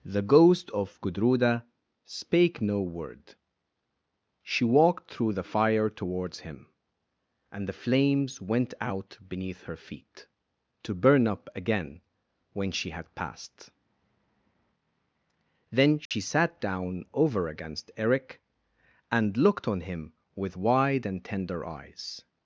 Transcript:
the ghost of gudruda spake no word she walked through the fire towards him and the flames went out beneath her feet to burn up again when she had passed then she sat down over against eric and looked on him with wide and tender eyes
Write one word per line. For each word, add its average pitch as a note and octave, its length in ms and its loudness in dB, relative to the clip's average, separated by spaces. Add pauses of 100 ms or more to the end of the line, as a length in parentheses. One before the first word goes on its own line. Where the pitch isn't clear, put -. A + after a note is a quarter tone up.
the G2 180 -2
ghost E3 480 6
of G2+ 300 -6
gudruda A#2 600 0 (400)
spake - 560 0
no G#2 220 0
word E2 540 -8 (1040)
she - 220 -2
walked D3+ 480 4
through A2 220 0
the F#2+ 100 -2
fire A2 480 2
towards F2+ 480 -6
him D2 260 -14 (840)
and G2 160 -6
the F#2+ 120 -8
flames C#3 640 0
went A#2 400 -2
out G2 460 -6
beneath F#2 380 -8
her E2 100 -8
feet - 500 -18 (560)
to G#2 140 -6
burn B2+ 320 6
up - 260 -4
again F2+ 480 -4 (520)
when G2 180 -2
she - 180 -6
had D#2+ 240 -12
passed - 560 -12 (2000)
then D3 280 4
she - 220 -6
sat E3 380 -2
down F#2 440 -4 (100)
over A#2+ 340 2
against D#2 480 -10
eric B2 460 -2 (680)
and G#2+ 260 2
looked D#3 300 2
on G2 140 -2
him E2 320 -8 (220)
with F#2+ 220 -6
wide B2+ 480 2
and F#2+ 180 -4
tender F#2 400 -6
eyes - 600 -12 (220)